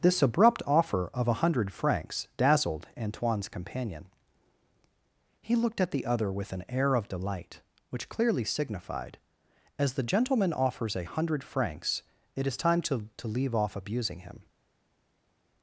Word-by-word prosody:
This 180 -3 +5
abrupt 200 - +6
offer 140 - +3
of 125 -1 -1
a 120 +4 +2
hundred 130 - +2
francs - - -1
dazzled 130 - +3
Antoine's 110 -2 -2
companion. 95 -2 -7 1.4
He 230 +2 +2
looked 230 -2 +1
at 185 -1 +2
the 135 -5 -2
other 115 -4 +1
with 100 0 -5
an 95 -1 -6
air 135 +2 +2
of 115 -4 -1
delight, 95 -1 -6 0.3
which - - -6
clearly 225 - +1
signified: 100 - -4 0.6
"As 140 -3 +1
the 130 -4 -2
gentleman 215 - +3
offers 125 -6 0
a 90 - -3
hundred 155 - -2
francs, 120 - -2 0.3
it 135 0 -2
is 135 -2 0
time 170 0 +3
to 120 -10 -2
to 115 - -7
leave 125 +2 -1
off 105 -1 0
abusing 105 -1 -3
him." 90 - -16
125 Hz, 150 wpm, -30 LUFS, 100-150 Hz, 1.4 s, abrupt